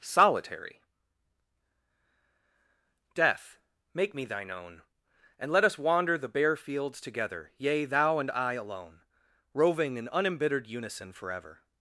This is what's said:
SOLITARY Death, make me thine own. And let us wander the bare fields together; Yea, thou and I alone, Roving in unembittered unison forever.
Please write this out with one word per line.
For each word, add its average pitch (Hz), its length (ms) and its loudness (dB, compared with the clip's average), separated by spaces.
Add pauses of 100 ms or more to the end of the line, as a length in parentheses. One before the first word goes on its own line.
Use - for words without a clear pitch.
SOLITARY 101 760 2 (2250)
Death, - 460 0 (340)
make 196 220 -2
me 135 120 -6
thine 101 260 -6
own. 87 320 -14 (560)
And 143 120 -6
let 190 140 6
us - 140 2
wander 170 400 2
the 131 100 -6
bare 151 260 2
fields 139 460 -6
together; 107 560 -8
Yea, 147 300 0
thou 151 320 2
and 135 120 -2
I 123 220 -2
alone, 95 520 -10 (500)
Roving 151 420 2
in 117 160 -8
unembittered 151 540 0
unison 107 460 -10
forever. 90 500 -10 (180)